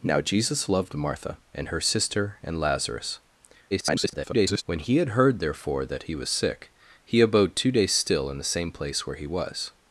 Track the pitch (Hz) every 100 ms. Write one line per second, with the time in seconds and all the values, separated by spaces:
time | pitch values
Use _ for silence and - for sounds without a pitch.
0 | - 73 - 101 117 143 - 95 92 -
1 | 73 69 - - _ - 76 82 - 110
2 | - 104 101 - - 82 76 69 - 60
3 | - - _ _ _ - _ 95 - -
4 | - - - 120 95 101 - 85 78 139
5 | 156 110 131 110 80 71 - 69 65 -
6 | - 76 64 - 90 - - _ - -
7 | - 117 113 107 95 - 131 120 92 -
8 | - 85 69 69 - 85 85 - 73 71
9 | - 69 73 87 - - - _ _